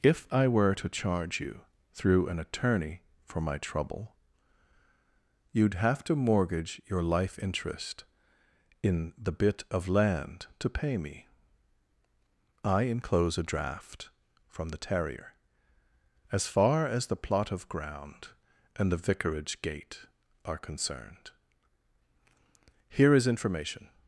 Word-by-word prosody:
If 150 +4 +6
I 130 +1 +6
were 105 -5 +5
to - - -5
charge 90 -3 -2
you - - -8 0.3
through 90 -1 +4
an 90 -3 -4
attorney 90 -2 -1 0.2
for 80 - -6
my 75 -3 -2
trouble 100 +8 -6 1.4
you'd 105 -2 +4
have 115 +9 +1
to 165 - +1
mortgage 100 - +2
your 90 -4 -1
life 85 +3 +1
interest 95 -3 -5 0.8
in 85 -3 0
the - - -3
bit 105 0 +2
of 95 0 -2
land 100 -5 +2
to - - 0
pay 145 -4 -2
me. 75 -5 -9 1.4
I 95 +4 +3
enclose 95 -9 +1
a - - 0
draft - - -6 0.4
from 80 - -8
the 75 - -8
terrier - - -4 1.0
as - - +1
far 155 +2 +5
as 125 -1 -1
the - - -2
plot 100 +1 0
of 95 -2 -6
ground 75 -3 -10 0.5
and 95 -3 +2
the 85 -1 -1
vicarage 80 -6 -1
gate - - -8 0.4
are - - -5
concerned. - - -6 1.6
Here 140 +1 +7
is 130 -2 +6
information! 105 -10 -2
95 Hz, 125 wpm, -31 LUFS, 85-115 Hz, 1.6 s, Here